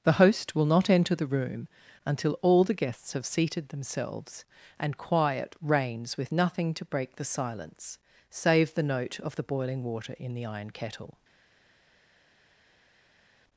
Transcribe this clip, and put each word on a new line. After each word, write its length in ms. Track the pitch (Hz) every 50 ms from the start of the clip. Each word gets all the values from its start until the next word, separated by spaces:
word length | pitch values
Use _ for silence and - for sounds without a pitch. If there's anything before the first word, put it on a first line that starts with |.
| _
The 100 | 165 156
host 420 | - 190 190 226 - - - -
will 100 | 156 151
not 240 | 151 160 180 185 -
enter 260 | 185 175 170 - 180
the 120 | - 160
room 400 | 131 135 135 127 - - 117 131 - _ _ _ - - _ _
until 340 | - 147 - - 156 151 -
all 220 | - 180 180 180 185
the 100 | - 208
guests 400 | - - 127 113 - - - -
have 120 | 139 120
seated 440 | - - - 165 160 - 175 147 -
themselves 760 | - 143 131 - - 139 117 - - 110 - - - - - _ _ - - - _ _
and 180 | - 147 139
quiet 580 | - - - 175 165 156 147 135 127 - - - _
reigns 560 | 160 147 151 143 131 123 117 113 117 120 -
with 160 | - 135 -
nothing 420 | 160 165 180 175 - - 170 165 156
to 100 | - 175
break 320 | _ - 139 131 - _
the 80 | - 143
silence 720 | - - - 131 120 117 101 80 80 - _ - - - _ _ _ _ _ _ _
save 440 | - - - 170 165 160 160 151 -
the 80 | 170
note 360 | 151 143 135 127 127 - - -
of 140 | - - -
the 80 | -
boiling 400 | 135 - 139 135 131 127 131 131
water 320 | 123 120 113 113 110 - - -
in 160 | 135 123 120
the 100 | 120 120
iron 260 | 110 107 104 104 107
kettle. 480 | - - 117 107 - - 104 - - _ _ _ _ _ _ _ _ _ _ _ _ _ _ _ _ _ _ _ _ _ _ _ _ _ _ _ _ _ _ _ _ _ _ _ _ _ _ _ _ _ _ _ _ _ _ _ _